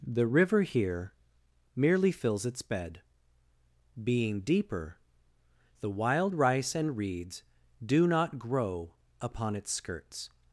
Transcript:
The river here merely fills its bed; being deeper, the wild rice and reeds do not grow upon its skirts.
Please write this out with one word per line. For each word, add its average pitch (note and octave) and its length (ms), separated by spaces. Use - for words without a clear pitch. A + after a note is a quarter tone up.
The A#2+ 220
river F#3 360
here F#2 500
merely F#3 360
fills G#2+ 340
its B2 160
bed; E2+ 400
being A2 400
deeper, G2 560
the G#2+ 100
wild C3+ 460
rice C3 420
and D#3 220
reeds F#2 460
do D3+ 220
not E3 320
grow G#2+ 560
upon A2 340
its G2+ 160
skirts. - 600